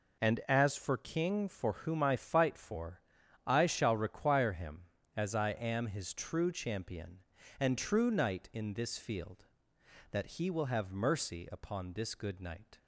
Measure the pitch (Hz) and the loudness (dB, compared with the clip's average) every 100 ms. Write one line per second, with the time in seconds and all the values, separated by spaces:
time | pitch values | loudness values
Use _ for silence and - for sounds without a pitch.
0 | _ _ 110 117 - 135 139 - - 131 | _ _ 2 2 4 6 6 2 -2 -2
1 | - 160 170 208 202 - 117 - - 160 | -2 -2 0 -2 -4 -2 -2 0 -4 0
2 | 139 131 - 165 165 - - 87 82 92 | 2 0 2 4 4 0 -10 -8 -8 -12
3 | _ _ _ - - 135 170 - 131 110 | _ _ _ -12 2 4 4 4 4 4
4 | 107 - 147 139 117 85 82 80 87 _ | 0 0 2 4 4 0 -8 -10 -16 _
5 | _ - 104 107 107 - 117 113 117 101 | _ -4 0 2 0 0 -2 -2 -2 -4
6 | 92 - - 160 175 170 120 101 90 85 | -6 -8 -4 0 0 -2 -4 -4 -4 -8
7 | 85 90 _ _ - - 131 127 - 214 | -10 -14 _ _ -20 -2 0 0 2 2
8 | 240 208 117 92 - 113 107 101 117 - | 4 2 2 0 -6 -6 -4 -2 -4 -6
9 | - 98 87 95 - _ _ _ _ - | -4 -6 -6 -12 -20 _ _ _ _ -20
10 | - 202 - - 180 160 139 120 95 95 | -4 -4 -4 -2 -2 0 0 0 -2 0
11 | 120 160 - 85 87 95 - 101 92 90 | 0 2 -2 -6 -10 -12 -6 -6 -4 -4
12 | 113 - 104 92 90 82 - - | -6 -4 -6 -6 -8 -10 -14 -20